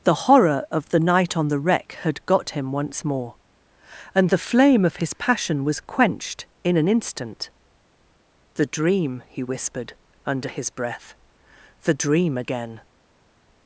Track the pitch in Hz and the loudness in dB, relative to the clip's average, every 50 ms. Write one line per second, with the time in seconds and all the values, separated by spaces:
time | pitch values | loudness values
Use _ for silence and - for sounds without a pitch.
0 | _ 180 160 - - - 277 269 202 160 143 139 - - - 160 - _ - 170 | _ 2 2 2 4 6 6 8 8 4 2 0 -2 -2 -4 -4 -2 _ 2 2
1 | 160 180 175 185 180 170 - 170 151 147 147 143 143 175 175 - - - - - | 4 4 4 4 2 2 0 -2 0 0 -2 0 2 0 0 0 -2 -8 -18 -4
2 | - 160 147 - _ - 185 - - - - 147 135 135 135 143 143 143 - - | -4 -4 -4 -4 _ 0 0 0 0 -4 -6 -6 -6 -4 -4 -4 -4 -6 -8 -6
3 | - 151 139 131 123 117 - _ _ _ _ _ _ _ _ _ _ - - - | -4 -4 -4 -4 -6 -8 -12 _ _ _ _ _ _ _ _ _ _ -20 -20 -20
4 | - - _ 190 185 170 196 170 - - - 240 269 285 269 214 185 165 - - | -20 -2 _ 2 4 4 2 0 0 0 4 6 6 6 6 4 4 2 0 -2
5 | 165 - - _ - - 247 - - - 160 139 135 147 147 - _ - - - | -6 -6 -6 _ 0 0 0 0 0 -4 -2 -2 -2 -2 -4 -4 _ -8 0 2
6 | 254 190 120 - - - - - - _ _ _ _ 175 180 165 151 180 220 233 | 2 2 2 -4 -10 -12 -12 -14 -16 _ _ _ _ 2 2 2 4 4 2 0
7 | - - - - 123 113 104 _ - - _ _ _ _ _ _ _ _ _ _ | 0 -4 -10 -10 -10 -10 -10 _ -14 -16 _ _ _ _ _ _ _ _ _ _
8 | _ _ _ _ _ _ _ _ _ _ _ - 151 135 - 156 156 170 196 196 | _ _ _ _ _ _ _ _ _ _ _ -4 -4 -2 -2 -2 0 0 2 0
9 | 165 135 127 123 - _ - - 127 123 131 127 - - - 127 117 - - _ | 0 -2 -6 -8 -14 _ -10 -8 -6 -6 -6 -8 -8 -10 -8 -10 -12 -12 -16 _
10 | _ _ _ _ _ - 139 131 123 127 - - 123 - _ - 120 120 117 - | _ _ _ _ _ -4 -4 -4 -4 -6 -8 -8 -8 -8 _ -6 -8 -8 -8 -12
11 | - - - _ _ _ _ _ _ _ - - - - _ _ - - 156 135 | -16 -20 -20 _ _ _ _ _ _ _ -20 -20 -20 -20 _ _ -2 -2 -2 0
12 | - 147 147 170 185 165 135 123 123 - 131 123 117 117 113 113 - _ _ _ | 0 0 2 2 2 0 -2 -4 -4 -6 -6 -6 -6 -10 -12 -16 -18 _ _ _
13 | _ _ _ _ _ _ _ _ _ _ _ _ _ | _ _ _ _ _ _ _ _ _ _ _ _ _